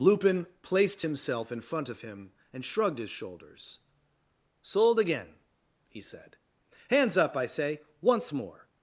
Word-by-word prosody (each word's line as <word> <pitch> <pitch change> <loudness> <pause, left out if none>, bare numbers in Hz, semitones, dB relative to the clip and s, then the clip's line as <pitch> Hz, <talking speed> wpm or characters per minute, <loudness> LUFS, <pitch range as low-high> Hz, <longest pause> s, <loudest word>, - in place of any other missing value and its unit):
Lupin 195 -3 +4 0.2
placed 195 +1 +4
himself 135 -7 -1
in 120 - -7
front 155 +3 -6
of 120 - -11
him 100 -4 -15 0.2
and 130 0 -10
shrugged 195 - -1
his 110 -3 -7
shoulders: 90 -2 -12 0.8
"Sold 230 +3 +3
again!" 180 -8 -1 0.5
he - - -16
said. - - -15 0.5
"Hands 255 -7 +4
up, 185 - +3
I 130 -2 -1
say, 150 +3 -2 0.2
once 240 -3 +3
more!" 140 - -9
160 Hz, 145 wpm, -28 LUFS, 125-200 Hz, 0.8 s, Lupin